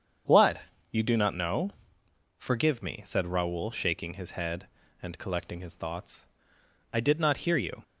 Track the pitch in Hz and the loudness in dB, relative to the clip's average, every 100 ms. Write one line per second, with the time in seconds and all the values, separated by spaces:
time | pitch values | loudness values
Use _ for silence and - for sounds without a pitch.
0 | _ _ - 175 180 85 - _ _ 110 | _ _ 6 8 8 2 -12 _ _ -2
1 | 110 117 104 - 85 104 196 - - _ | 2 2 2 0 -2 0 -2 -6 -20 _
2 | _ _ _ _ - 117 156 131 90 - | _ _ _ _ -4 2 2 0 -6 -8
3 | - 101 90 90 87 87 101 - 87 82 | -2 -2 0 0 0 -2 -4 -2 -2 -2
4 | 85 85 90 - 85 85 - _ _ _ | -6 -8 -8 -4 -4 -4 -8 _ _ _
5 | 90 85 - 90 - 87 90 - 82 85 | -10 -8 -4 -4 -4 -10 -10 -8 -6 -6
6 | - - - _ _ _ _ _ _ 117 | -8 -14 -16 _ _ _ _ _ _ 0
7 | 120 151 156 139 - 165 87 - - _ | 2 2 2 0 0 0 -2 -6 -14 _